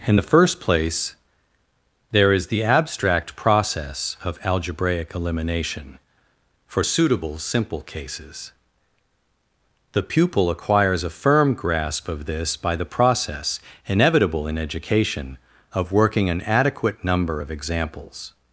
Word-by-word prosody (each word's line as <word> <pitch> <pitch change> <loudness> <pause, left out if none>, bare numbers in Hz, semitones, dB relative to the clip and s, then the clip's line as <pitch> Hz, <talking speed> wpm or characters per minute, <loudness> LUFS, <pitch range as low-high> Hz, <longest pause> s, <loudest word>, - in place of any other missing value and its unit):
In 105 - +6
the 100 - +5
first 175 - +5
place, 80 -2 0 1.0
there 100 -1 +6
is 90 -3 +1
the 110 0 -1
abstract 110 - +1
process 105 -10 0
of - - -6
algebraic 90 -2 -2
elimination 80 -5 -4 0.7
for - - -1
suitable 80 - +1
simple 110 +8 -2
cases. - - -11 1.4
The - - +1
pupil 155 - +2
acquires 95 -2 +2
a 85 - -4
firm 140 - +3
grasp 80 -5 -2
of 75 -4 -7
this 80 0 -2
by 85 -2 -2
the 90 +1 -4
process, 120 -12 +1 0.3
inevitable 75 - +3
in 80 +1 -4
education, 80 -4 -2 0.3
of 90 -1 -3
working 105 -1 +3
an 85 +1 -2
adequate 115 0 0
number 90 -4 -1
of 75 +1 -9
examples. 80 +1 -7
90 Hz, 120 wpm, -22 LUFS, 80-105 Hz, 1.4 s, In